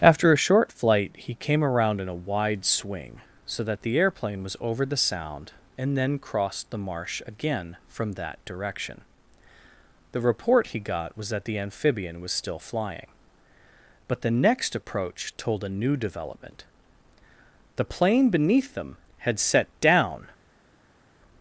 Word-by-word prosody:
After 165 0 +9
a - - +5
short 205 +10 +5
flight 105 -4 +3
he 120 - -9
came 150 +5 +1
around 115 -7 +2
in 95 - -6
a 90 - -6
wide 100 +2 -2
swing, 95 0 0 0.2
so 115 - -4
that 110 -2 -4
the 115 +6 +1
airplane 105 - +1
was 95 -1 -7
over 115 +3 -2
the 145 +1 -4
Sound 80 - -1 0.3
and 135 +1 -1
then 135 +2 +1
crossed 100 -7 -4
the 115 - -6
marsh 95 -4 -6
again 105 - -4
from 105 -4 -5
that - - -9
direction. 100 +2 -7 1.1
The 125 - -3
report 230 - +3
he 115 - -5
got 85 -4 -5
was 105 -2 -7
that 105 -2 -4
the 110 -2 -3
amphibian 100 - -2
was 90 +1 -7
still - - -2
flying. 105 -7 -6 1.0
But - - -3
the 115 - +1
next 210 - +3
approach 95 -5 -5
told 110 -3 -3
a 100 - -5
new 115 +9 0
development. 110 - -8 1.1
The - - 0
'plane 235 +9 +4
beneath 240 - +3
them - - -8 0.2
had - - -1
set - - +5
down! - - +5
110 Hz, 150 wpm, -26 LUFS, 100-140 Hz, 1.1 s, After